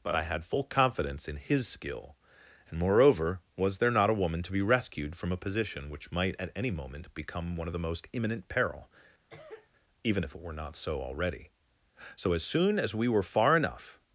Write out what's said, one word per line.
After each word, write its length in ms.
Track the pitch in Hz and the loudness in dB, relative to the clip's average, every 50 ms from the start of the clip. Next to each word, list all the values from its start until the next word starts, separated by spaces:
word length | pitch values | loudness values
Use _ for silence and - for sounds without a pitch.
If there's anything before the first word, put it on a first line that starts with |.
| _ | _
But 120 | 87 80 | 2 0
I 80 | 80 80 | 0 0
had 220 | 80 87 90 82 | 0 -2 -4 -2
full 180 | - - 135 139 | -2 -2 -2 -2
confidence 640 | _ - 135 131 131 - - 76 71 71 69 - | _ 2 4 4 4 2 -2 -2 -2 -2 -4 -6
in 80 | - 76 | -6 -6
his 320 | 73 - - 143 139 120 | -8 -2 0 0 2 4
skill; 480 | - - - - 71 64 55 - - - _ _ _ - - - - - - _ - | 2 2 0 -2 -8 -8 -8 -10 -16 -20 _ _ _ -20 -20 -20 -20 -20 -20 _ -10
and, 100 | - 82 | -4 0
moreover, 640 | 87 95 98 113 135 147 117 87 80 85 92 90 _ _ _ | 2 4 6 8 8 8 8 6 0 -2 -2 -4 _ _ _
was 220 | - 92 98 98 | 0 0 0 2
there 140 | - 120 120 | 2 2 4
not 180 | 120 110 101 104 | 4 4 4 4
a 100 | 110 104 | 4 2
woman 220 | 92 82 82 85 | 2 0 0 -2
to 100 | 85 - | -4 -2
be 100 | 95 98 | -2 0
rescued 540 | 98 101 123 127 - - - 73 73 76 82 | 2 4 2 2 2 -4 -4 -6 -6 -6 -6
from 160 | - - 87 | -6 -4 -4
a 60 | 90 | -4
position 540 | 90 - 98 95 113 107 - - 71 71 73 | -2 -4 -4 -2 -2 -4 -4 -6 -8 -10 -10
which 200 | 76 - - - | -10 -12 -12 -6
might 240 | - 87 92 95 - - | -2 -2 -2 -2 -2 -4
at 120 | 92 80 - | -8 -8 -6
any 160 | 98 120 127 | -4 -4 -4
moment 420 | 92 76 69 65 67 73 - - _ | -4 -4 -6 -8 -10 -12 -14 -12 _
become 420 | 78 73 - - 87 82 87 87 | -10 -10 -8 -8 -6 -6 -4 -6
one 120 | 82 82 | -6 -6
of 80 | 85 | -6
the 80 | 85 87 | -6 -4
most 260 | 85 80 85 - - - | -4 -4 -4 -4 -8 -8
imminent 340 | - 123 113 107 113 113 - | -6 -4 -2 -2 -4 -6 -8
peril, 420 | _ - 127 117 85 - - - _ _ - - - _ _ _ _ - - 622 605 440 - _ _ _ _ _ _ _ _ | _ 0 0 0 0 -2 -8 -16 _ _ -20 -20 -20 _ _ _ _ -20 -20 -16 -16 -18 -18 _ _ _ _ _ _ _ _
even 220 | - 117 101 98 82 | -2 0 0 0 -2
if 100 | 76 - | -4 -8
it 80 | - | -12
were 120 | 87 85 78 | -12 -10 -8
not 200 | 78 76 73 71 | -8 -10 -8 -6
so 280 | - - - 76 67 | -4 -4 -2 -4 -4
already? 480 | 65 64 67 76 87 90 - - - - _ _ _ _ _ _ _ _ _ - - - - | -4 -6 -4 -2 -2 -2 -2 -6 -14 -20 _ _ _ _ _ _ _ _ _ -20 -18 -16 -10
So, 160 | - - 95 | -2 0 2
as 120 | 87 82 - | 2 4 2
soon 360 | - - 160 180 202 214 196 | 2 2 2 2 4 2 2
as 140 | 131 - 110 | 0 0 0
we 140 | 107 117 123 | 0 2 4
were 140 | 113 104 | 4 2
far 360 | 92 - - 110 110 135 160 165 | 2 2 2 4 4 6 6 4
enough 420 | 143 73 60 - - - - _ _ _ | 2 0 -4 -8 -14 -16 -18 _ _ _